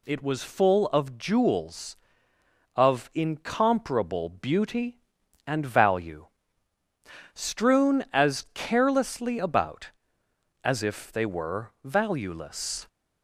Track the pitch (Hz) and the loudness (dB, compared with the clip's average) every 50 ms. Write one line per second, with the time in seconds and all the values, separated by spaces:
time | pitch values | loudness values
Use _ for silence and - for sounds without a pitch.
0 | _ - 147 139 139 139 135 123 - - - - 196 190 190 208 202 - - 147 | _ -6 -6 -4 -2 -4 -4 -4 -6 -12 0 2 4 6 6 4 2 2 2 0
1 | 143 135 123 113 - 165 208 247 247 185 110 87 78 82 85 - - - - _ | 0 0 -10 -10 -4 0 2 2 4 4 2 0 -2 -6 -14 -14 -14 -16 -16 _
2 | _ _ _ _ _ _ _ _ _ _ _ _ _ _ _ - 127 135 131 120 | _ _ _ _ _ _ _ _ _ _ _ _ _ _ _ 4 4 4 4 2
3 | - - _ 160 160 160 156 151 _ - - - 220 226 233 220 - - 135 117 | -6 -8 _ -4 -2 -2 -4 -6 _ -12 -2 2 2 2 2 0 -2 -2 0 0
4 | 98 80 92 90 82 85 90 - - 127 156 196 214 - - 240 240 240 240 _ | 0 0 -4 -4 -4 -6 -8 -8 -4 0 0 0 0 0 -4 -6 -6 -6 -8 _
5 | _ _ _ _ _ _ _ _ _ - 151 156 147 131 110 127 110 101 92 90 | _ _ _ _ _ _ _ _ _ -6 -4 -4 -4 2 4 6 6 6 4 0
6 | 85 82 78 76 - _ _ _ _ _ _ _ _ _ _ _ _ _ _ _ | -4 -10 -14 -14 -18 _ _ _ _ _ _ _ _ _ _ _ _ _ _ _
7 | _ - - - - - _ - - - - - 208 247 262 269 277 277 277 269 | _ -20 -20 -20 -20 -20 _ -10 -10 -10 -4 0 2 4 4 6 4 4 2 0
8 | - - - 135 143 147 135 - - _ _ - - - 220 240 262 277 277 269 | -2 0 2 4 4 4 2 -2 -10 _ _ -12 -4 0 2 2 2 4 2 0
9 | 240 - - - 240 240 240 226 180 180 139 107 82 76 - - - - _ _ | 0 -2 -6 -8 -6 -6 -4 -4 -4 0 0 0 0 0 -8 -18 -20 -20 _ _
10 | _ _ _ _ _ _ _ _ _ _ _ _ - 120 135 113 107 104 - - | _ _ _ _ _ _ _ _ _ _ _ _ -2 -2 -2 0 -2 -4 -4 -6
11 | - - - 110 113 107 90 87 78 80 90 104 117 - _ _ - 135 135 202 | -16 -8 -4 -4 -4 -2 -4 -6 -6 -4 -6 -6 -8 -10 _ _ -16 -2 -2 0
12 | 220 214 190 139 101 92 85 82 80 73 - - - - - - - _ _ _ | 0 0 -2 -4 -4 -6 -8 -8 -12 -12 -10 -10 -8 -8 -8 -10 -12 _ _ _
13 | _ _ _ _ | _ _ _ _